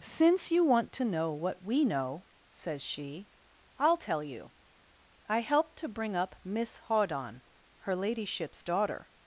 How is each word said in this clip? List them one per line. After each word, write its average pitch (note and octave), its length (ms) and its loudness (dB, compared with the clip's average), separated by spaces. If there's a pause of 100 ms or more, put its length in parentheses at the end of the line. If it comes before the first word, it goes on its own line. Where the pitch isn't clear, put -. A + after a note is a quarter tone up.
"Since - 480 4
you E4+ 140 4
want B3 280 4
to B3+ 120 -2
know E3 260 0
what D#3 300 -4
we B3 240 2
know," C#3+ 400 -2 (240)
says D3 320 -6
she, D3+ 460 -8 (500)
"I'll E4 200 4
tell E3 260 -2
you. C3+ 300 -10 (760)
I A3+ 120 0
helped D4 400 0
to D#4 80 -6
bring G#3+ 280 -4
up F3+ 280 -2
Miss A3 340 -4
Hawdon, C#3+ 640 0 (380)
her F#3+ 160 -2
ladyship's G3+ 640 -4
daughter. F#3+ 480 -2 (160)